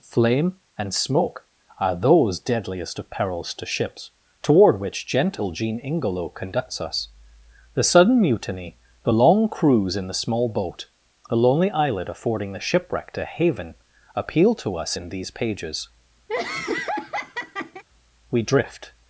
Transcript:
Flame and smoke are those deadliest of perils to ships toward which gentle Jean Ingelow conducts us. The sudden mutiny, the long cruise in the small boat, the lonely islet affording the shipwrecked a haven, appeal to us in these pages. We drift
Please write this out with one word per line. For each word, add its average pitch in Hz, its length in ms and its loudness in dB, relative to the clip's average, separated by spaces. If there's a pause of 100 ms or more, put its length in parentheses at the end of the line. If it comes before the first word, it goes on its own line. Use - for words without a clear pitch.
Flame 131 560 2 (220)
and 98 160 -4
smoke - 500 -2 (340)
are 95 160 0
those 117 440 4
deadliest 95 580 -4
of - 140 -10
perils 90 420 -4
to - 140 -12
ships - 440 -6 (300)
toward 156 380 6
which - 280 -6
gentle 123 440 0
Jean 110 280 -4
Ingelow 104 500 -4
conducts - 520 -6
us. - 280 -6 (680)
The 123 80 2
sudden 208 360 6
mutiny, 98 600 0 (240)
the 113 100 2
long 180 380 6
cruise 104 480 2
in 95 100 -4
the 95 60 -8
small 117 340 -2
boat, 101 400 -6 (400)
the 120 80 -2
lonely 135 340 4
islet 110 380 -2
affording 101 460 -4
the 92 60 -10
shipwrecked - 580 -4
a 85 80 -6
haven, 101 500 -4 (380)
appeal 175 400 2
to 98 220 -4
us 80 200 -6
in 90 160 -8
these 92 200 -8
pages. 98 580 -6 (2500)
We 120 120 0
drift - 500 -4 (160)